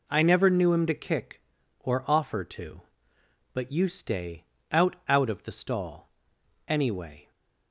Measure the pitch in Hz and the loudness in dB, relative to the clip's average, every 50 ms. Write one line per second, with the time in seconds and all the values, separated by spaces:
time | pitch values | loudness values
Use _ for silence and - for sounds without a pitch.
0 | _ _ 143 151 156 170 180 175 196 190 185 180 180 175 170 170 165 156 151 - | _ _ 0 2 4 4 4 6 4 4 4 4 4 4 4 2 2 0 -2 -4
1 | - - 170 123 - _ - _ _ _ _ _ _ _ _ _ _ 131 123 131 | -2 -4 -4 -4 -4 _ -20 _ _ _ _ _ _ _ _ _ _ -4 -2 -2
2 | 127 - 151 160 147 - - 101 87 _ - - 87 78 - 82 - _ _ _ | 0 2 0 0 0 -2 -6 -6 -6 _ -10 -12 -12 -12 -14 -18 -20 _ _ _
3 | _ _ _ _ _ _ _ _ _ _ _ 131 123 120 139 160 190 175 - - | _ _ _ _ _ _ _ _ _ _ _ -8 -8 -4 -2 -2 -2 -2 -2 -6
4 | - - 107 90 87 87 85 80 _ _ _ _ _ _ - 160 180 180 - _ | -6 -4 -4 -4 -4 -8 -10 -12 _ _ _ _ _ _ 2 2 2 2 0 _
5 | _ - 139 143 135 113 104 - _ - 104 - - - 127 104 92 82 78 - | _ 2 2 2 2 0 -2 -6 _ -12 -12 -10 -6 -6 -6 -4 -6 -8 -10 -16
6 | _ _ _ _ _ _ _ _ _ _ _ _ _ - 160 151 143 123 101 90 | _ _ _ _ _ _ _ _ _ _ _ _ _ -4 -2 0 0 0 -2 -4
7 | 85 78 71 71 _ _ _ _ _ _ _ _ _ _ | -8 -10 -14 -20 _ _ _ _ _ _ _ _ _ _